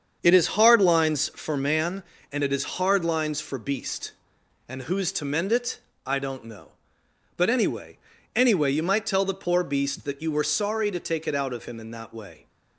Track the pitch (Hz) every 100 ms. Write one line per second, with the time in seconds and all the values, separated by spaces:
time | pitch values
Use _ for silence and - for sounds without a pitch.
0 | _ _ 175 180 - - 226 233 185 165
1 | 156 147 - - - 143 139 156 165 190
2 | - - _ 143 139 135 - - 185 196
3 | 165 160 156 147 - 131 113 135 - -
4 | - _ _ _ _ _ - 131 127 196
5 | 180 - 143 151 190 240 247 - _ _
6 | - 135 135 135 113 101 76 _ _ _
7 | _ _ _ - 185 254 185 110 82 -
8 | _ - _ 220 254 185 139 143 170 214
9 | 208 196 190 185 - 175 135 139 139 -
10 | 143 139 160 151 147 - 208 220 208 180
11 | - 165 160 143 135 120 127 117 113 113
12 | 113 113 98 82 _ _ _